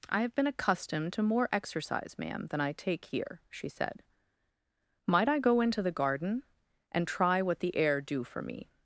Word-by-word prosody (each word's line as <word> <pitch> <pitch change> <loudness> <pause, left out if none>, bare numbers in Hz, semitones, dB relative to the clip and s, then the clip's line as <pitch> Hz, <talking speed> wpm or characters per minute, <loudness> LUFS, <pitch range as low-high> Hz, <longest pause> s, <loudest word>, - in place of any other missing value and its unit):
"I 200 - +2
have 235 0 -2
been 280 0 +3
accustomed 180 - 0
to 215 - 0
more 230 +3 +3
exercise, 170 -6 -3
ma'am, - - -6
than 150 - -2
I 145 0 0
take 175 +2 -3
here," - - -5
she - - -8
said. - - -5 1.0
"Might - - +5
I 295 0 +4
go 240 -3 +5
into 230 -2 +2
the 180 -2 0
garden, 165 - -1 0.5
and 170 0 0
try 180 +2 +3
what 180 -2 0
the 180 -1 -2
air 145 -2 +4
do 140 -2 -3
for - - -8
me?" - - -9
185 Hz, 190 wpm, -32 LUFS, 155-230 Hz, 1.0 s, Might